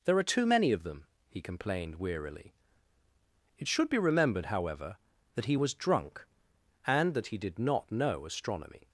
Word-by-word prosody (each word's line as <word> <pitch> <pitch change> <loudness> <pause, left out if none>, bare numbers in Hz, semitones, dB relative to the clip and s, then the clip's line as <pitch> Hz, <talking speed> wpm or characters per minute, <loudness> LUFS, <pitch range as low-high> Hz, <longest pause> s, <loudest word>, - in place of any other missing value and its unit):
"There 180 +2 +5
are 195 - +4
too 245 +6 +3
many 235 -3 +6
of 85 - 0
them," 75 -5 -10 0.2
he - - -10
complained 90 -3 -6
wearily. 80 -5 -7 1.1
It - - -8
should 315 0 +3
be 275 - +3
remembered, 155 - +3
however, 80 -5 -4 0.4
that - - -3
he 145 +3 +2
was 140 -2 +2
drunk, - - -1 0.6
and 150 +6 +4
that - - -2
he 110 - -6
did 95 -4 -7
not 130 0 0
know 110 - -1
astronomy. - - -7
115 Hz, 170 wpm, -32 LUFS, -, 1.1 s, many